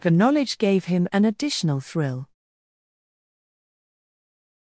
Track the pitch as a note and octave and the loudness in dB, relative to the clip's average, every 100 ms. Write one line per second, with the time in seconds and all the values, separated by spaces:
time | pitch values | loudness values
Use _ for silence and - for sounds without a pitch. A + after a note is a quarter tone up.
0 | F3+ E3+ A#3 D4 B3+ - G#3 F#3+ E3+ F3+ | 4 4 4 2 -2 -2 0 0 0 -2
1 | F3 G3 G#3+ G#3 D4 - D#3+ C#3 - E3 | 0 2 0 0 -6 -2 -2 -2 -4 -4
2 | C#3 B2+ C#3 _ _ _ _ _ _ _ | -4 -6 -12 _ _ _ _ _ _ _
3 | _ _ _ _ _ _ _ _ _ _ | _ _ _ _ _ _ _ _ _ _
4 | _ _ _ _ _ _ | _ _ _ _ _ _